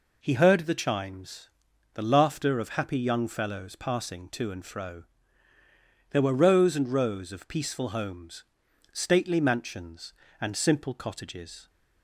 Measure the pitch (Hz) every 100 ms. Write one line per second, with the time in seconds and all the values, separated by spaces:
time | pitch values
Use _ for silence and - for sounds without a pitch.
0 | _ _ - 123 180 190 160 160 - 104
1 | 95 95 92 - - _ _ _ _ -
2 | 107 143 156 - 143 127 107 - 147 139
3 | 123 120 117 - 107 98 95 - - 120
4 | - 90 90 - 113 92 - 104 92 85
5 | - _ _ _ _ _ _ _ _ _
6 | _ 143 135 131 175 185 180 151 127 135
7 | 120 98 90 95 - 160 143 - 127 113
8 | 101 90 85 - _ _ _ _ _ -
9 | - 180 180 170 139 120 - 98 85 82
10 | - _ _ _ 107 104 - 139 - 123
11 | 110 - 98 90 82 - _ _ _ _